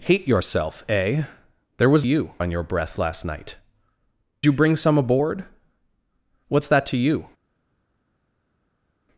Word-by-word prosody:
"Hate 185 -1 +1
yourself, 120 -3 0
eh? 110 +9 0 0.5
There 120 - +5
was 150 -3 +4
you 140 +4 -1
on 90 0 -4
your 85 0 -4
breath 80 -1 -5
last 80 -3 -4
night. - - -10 0.9
You 150 - +7
bring 155 +3 +3
some 155 -1 +3
aboard?" 145 +8 0 1.0
"What's 145 0 0
that 140 -2 +3
to 135 - -3
you?" 140 +5 0
140 Hz, 125 wpm, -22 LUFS, 105-155 Hz, 1.0 s, You